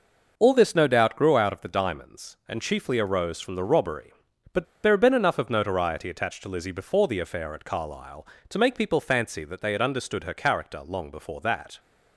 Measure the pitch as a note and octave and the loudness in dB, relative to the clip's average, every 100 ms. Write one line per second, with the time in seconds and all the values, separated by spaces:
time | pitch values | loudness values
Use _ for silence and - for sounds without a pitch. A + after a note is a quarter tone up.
0 | _ _ _ _ A#3+ C4 G3+ E3+ D3 B2 | _ _ _ _ 6 8 4 4 4 6
1 | A2 - D3+ C3+ G2+ G2 F#2+ G2 F#2+ C#2+ | 4 4 4 4 2 -2 -4 0 0 -4
2 | B1+ - - - - A2+ - G#3 - A#2+ | -12 -20 -20 -20 -10 -8 -4 -4 -2 -2
3 | G2+ F#2+ E2+ E2 - F#2 F#2+ D#3+ F2 D2 | 0 0 -2 -6 -8 -6 2 2 0 -8
4 | B1 _ _ _ - F#3 E3+ _ G#3+ G3+ | -14 _ _ _ -6 -6 -6 _ 2 4
5 | B3 C4 F#3 D3+ B2 A2 G2+ F#2 F2 D#2 | 4 4 2 0 0 0 0 0 0 -2
6 | F2+ E2 F#2 - G2+ F2+ F2+ F2+ - F#3+ | -8 -6 -6 -6 -8 -6 -6 -10 -2 0
7 | G3 G2 E2 F2 D#2+ D2+ - F#2 D2+ C#2 | 0 -2 -4 -6 -8 -10 -6 -6 -6 -10
8 | C2+ C#2+ - - _ F#3+ B3 - - D3+ | -16 -18 -20 -20 _ 0 0 0 0 0
9 | - B2+ A2 - D2+ F#2 G#2+ G2+ B2+ C3 | 0 0 0 -6 -10 -6 -4 0 0 -2
10 | - G2+ F2 - C#3+ F#2+ - D2+ D2 F#2 | -6 -8 -6 -2 0 0 -4 -14 -8 -8
11 | D2 D2+ - D#2+ A2 G#2+ - - _ _ | -8 -12 -12 -6 -4 -4 -8 -20 _ _
12 | _ | _